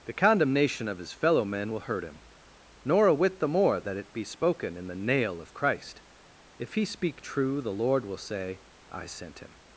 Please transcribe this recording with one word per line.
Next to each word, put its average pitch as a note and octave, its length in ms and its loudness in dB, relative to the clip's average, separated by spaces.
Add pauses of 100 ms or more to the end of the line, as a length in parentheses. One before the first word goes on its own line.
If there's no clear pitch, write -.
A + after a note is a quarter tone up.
The - 80 -8
condemnation C#3+ 720 4
of G2 100 -4
his F2+ 160 -12
fellow D3+ 320 4
men G2+ 280 -2
will G#2+ 100 -4
hurt G2 220 -4
him, D2+ 200 -14 (600)
nor F#3+ 240 4
a E3 60 6
whit F#3 260 2
the D3+ 80 2
more D3+ 320 4
that F#2+ 180 -4
it - 160 -10
be A2 100 -4
spoken C#3 540 -2
in F2+ 100 -8
the F2+ 80 -8
nail G#2 440 0
of D#2+ 140 -16
Christ. - 480 -4 (560)
If - 160 -8
he G#3+ 120 2
speak - 360 -6
true, C3+ 400 -2
the A2 120 -4
Lord A#2+ 320 2
will F#2+ 120 -6
say F#2+ 440 -6 (280)
'I E2+ 160 -10
sent - 340 -14
him.' - 200 -18 (180)